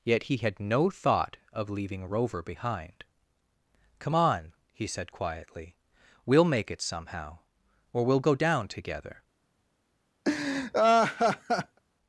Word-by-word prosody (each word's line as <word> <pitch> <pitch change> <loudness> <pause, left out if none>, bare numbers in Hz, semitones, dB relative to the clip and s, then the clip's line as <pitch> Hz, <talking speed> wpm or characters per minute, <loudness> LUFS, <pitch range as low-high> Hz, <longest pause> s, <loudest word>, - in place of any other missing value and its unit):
Yet 115 -2 +2
he 140 - -1
had 110 -5 -3
no 120 - +2
thought 190 - 0 0.2
of 110 -2 -5
leaving 100 -2 -7
Rover 105 -2 -2
behind. 90 -1 -8 1.0
"Come 150 +2 -2
on," 120 - +3 0.2
he - - -7
said - - -7
quietly, 85 +1 -9 0.5
"we'll 145 +7 +7
make 130 - 0
it - - -8
somehow, 80 -1 -7 0.5
or 120 0 +1
we'll 135 +2 +4
go 145 +1 +4
down 160 +3 +1
together." - - -10
110 Hz, 115 wpm, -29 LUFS, 90-135 Hz, 1.0 s, we'll